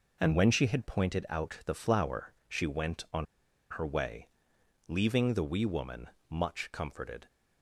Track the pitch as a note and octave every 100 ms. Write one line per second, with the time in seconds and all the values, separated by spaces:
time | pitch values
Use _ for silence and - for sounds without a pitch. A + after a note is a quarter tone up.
0 | _ _ E2+ D#2+ G#2 A2+ B2 C3 - -
1 | F#2 F#2+ - D#2+ D#2+ - - D#2 - A2
2 | D2+ A#1 - _ _ - D#2+ C#2+ D#2+ E2
3 | - E2 D#2 _ _ _ _ - D#2+ D2+
4 | B1 A1+ - _ _ _ _ _ - F2
5 | A2 B2 B2 G#2 D2 F2+ A2+ E2 B1+ A#1+
6 | B1 _ _ D#2+ E2+ - - - D2+ -
7 | - A#1 - _ _ _